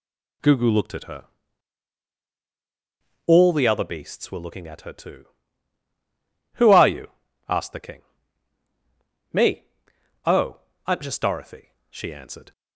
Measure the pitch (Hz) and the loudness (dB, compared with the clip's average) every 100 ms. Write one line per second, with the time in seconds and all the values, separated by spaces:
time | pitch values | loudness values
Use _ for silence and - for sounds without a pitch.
0 | _ _ _ _ 147 135 117 107 - - | _ _ _ _ 2 4 4 2 0 -10
1 | - 71 _ _ _ _ _ _ _ _ | -12 -16 _ _ _ _ _ _ _ _
2 | _ _ _ _ _ _ _ _ _ _ | _ _ _ _ _ _ _ _ _ _
3 | _ _ - 170 180 156 120 107 90 82 | _ _ 4 6 6 2 0 0 -4 -8
4 | - - - 92 85 95 82 80 85 - | -12 -18 -12 -10 -10 -12 -14 -14 -16 -16
5 | - 69 67 _ _ _ _ _ _ _ | -18 -18 -20 _ _ _ _ _ _ _
6 | _ _ _ _ _ - 233 190 131 73 | _ _ _ _ _ 2 6 8 6 0
7 | - _ _ _ - 90 - 87 - 69 | -14 _ _ _ -4 -4 -4 -14 -14 -18
8 | _ _ _ _ _ _ _ _ _ _ | _ _ _ _ _ _ _ _ _ _
9 | _ _ _ 185 220 - _ _ _ _ | _ _ _ -2 -2 -2 _ _ _ _
10 | _ _ - 180 78 - _ _ - 180 | _ _ -2 0 -2 -10 _ _ -6 -6
11 | 143 - 101 82 - - _ _ _ - | -6 -4 -4 -4 -10 -20 _ _ _ -12
12 | 90 73 65 - - _ _ | -12 -12 -16 -18 -20 _ _